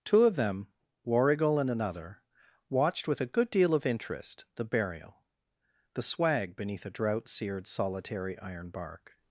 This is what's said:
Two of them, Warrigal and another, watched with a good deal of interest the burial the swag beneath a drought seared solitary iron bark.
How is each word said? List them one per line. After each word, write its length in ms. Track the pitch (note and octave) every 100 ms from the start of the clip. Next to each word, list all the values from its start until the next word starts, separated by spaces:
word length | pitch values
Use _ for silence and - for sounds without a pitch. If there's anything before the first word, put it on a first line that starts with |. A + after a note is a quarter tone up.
Two 200 | - G#3+
of 120 | A#3
them, 320 | E3+ G#2+ G2 G2 _ _ _
Warrigal 560 | A#2+ A#2 C3+ D3 D#3 D3
and 100 | C3+
another, 540 | A2+ G#2 F2 E2 G2+ _ _ _ _ _
watched 380 | C3 D#3 - -
with 140 | D3
a 40 |
good 240 | B2+ - A#3+
deal 240 | G3 F3
of 120 | D3+
interest 600 | C3+ A#2 - C#2+ - - -
the 100 | -
burial 560 | A2+ A#2 G2 D#2+ - _ _ _ _ _ _ _ _
the 80 | -
swag 540 | - - E3 C#3 F#2+
beneath 300 | F#2+ G2+ G2+
a 40 | G2+
drought 380 | - G#2+ G#2+ -
seared 400 | - G#2 G2 F#2+
solitary 680 | - G2 F#2+ - G#2 F#2+ F2
iron 300 | F#2 F2 F2
bark. 480 | E2+ E2 E2 - _ _